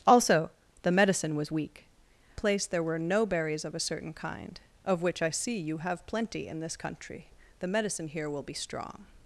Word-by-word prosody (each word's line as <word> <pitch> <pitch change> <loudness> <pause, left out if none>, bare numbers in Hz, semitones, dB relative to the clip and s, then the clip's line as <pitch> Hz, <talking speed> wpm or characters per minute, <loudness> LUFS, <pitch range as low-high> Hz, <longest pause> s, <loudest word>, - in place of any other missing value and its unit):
"Also, 240 -10 +9 0.3
the 175 - +4
medicine 180 -5 +5
was 150 +1 -3
weak. 155 -2 -4 0.5
Place 200 -2 +2
there 175 -4 0
were 165 0 -1
no 195 +7 +3
berries 160 -5 0
of 160 - -7
a 165 - -5
certain 160 0 -2
kind, - - -9 0.3
of 185 -3 +2
which 175 -2 0
I 165 - +3
see 235 - -1
you 155 -2 -4
have 175 +1 -4
plenty 220 0 -3
in 160 - -8
this 165 -1 -5
country. - - -10 0.3
The 180 - -4
medicine 200 -5 0
here 155 -1 -5
will 145 -1 -4
be - - -11
strong." - - -7
165 Hz, 195 wpm, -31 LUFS, 160-195 Hz, 0.5 s, Also